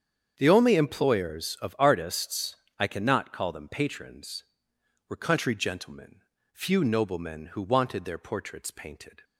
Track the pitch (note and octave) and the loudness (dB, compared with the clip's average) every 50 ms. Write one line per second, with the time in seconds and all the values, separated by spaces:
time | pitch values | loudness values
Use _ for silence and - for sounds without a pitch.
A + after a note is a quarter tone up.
0 | _ _ _ _ _ _ _ _ C3+ D3 F#3 A3+ A#3+ B3 G#3+ E3 D3+ C#3+ - - | _ _ _ _ _ _ _ _ 6 8 8 8 8 6 6 4 4 0 0 0
1 | C#3+ C#3 A#2+ G2 F2+ E2 D#2 E2 D#2+ - - - - G2 - - C#3 C#3+ C3 F2+ | 2 2 2 2 0 -4 -6 -8 -8 -10 -8 -8 -8 -10 0 4 4 4 4 4
2 | E2 F2 - - - - - - - - - _ _ _ _ - G2+ G2+ - G#2 | 0 -6 -6 -6 -6 -6 -6 -6 -6 -8 -10 _ _ _ _ -4 -4 -4 -2 -2
3 | G2+ B2+ C#3 A#2 - - - - G2 F2 D#2 D#2 D2+ - - - D3 C#3 - - | 0 2 2 2 0 -6 -6 -4 -4 -4 -4 -8 -14 -12 -4 -4 -4 -4 -4 -10
4 | - B1+ A#1+ - - - - - _ _ _ _ _ _ _ _ _ _ _ _ | -14 -16 -16 -16 -16 -14 -14 -14 _ _ _ _ _ _ _ _ _ _ _ _
5 | _ _ G2+ _ - - E3 D3+ - C3 A2+ G2+ - G2+ F2+ F#2 - - C#2+ C#2 | _ _ -12 _ 0 0 0 2 2 -2 -2 0 -2 -4 -4 -6 -12 -14 -16 -18
6 | C2 - - F#2+ _ _ _ _ _ _ _ - - - F#3+ G3 D#3+ A#2 A2 A2 | -18 -20 -20 _ _ _ _ _ _ _ _ -12 -2 0 2 4 4 4 4 4
7 | A2 F#2 F#2 E2+ E2+ E2 D#2+ D#2 D#2 - - G#2 G2 F2+ B2 C3 B2+ B2 - G2 | 2 2 -2 -6 -4 -8 -8 -10 -12 -10 -8 -8 -2 2 2 2 2 0 -4 -8
8 | F2 F2+ E2+ - - - A2+ G2 - - - - - - _ - - D#2 D2 - | -6 -6 -10 -10 -8 -8 -8 -8 -8 -10 -16 -12 -14 -14 _ -12 -16 -16 -16 -16
9 | - - _ - _ _ _ | -20 -20 _ -20 _ _ _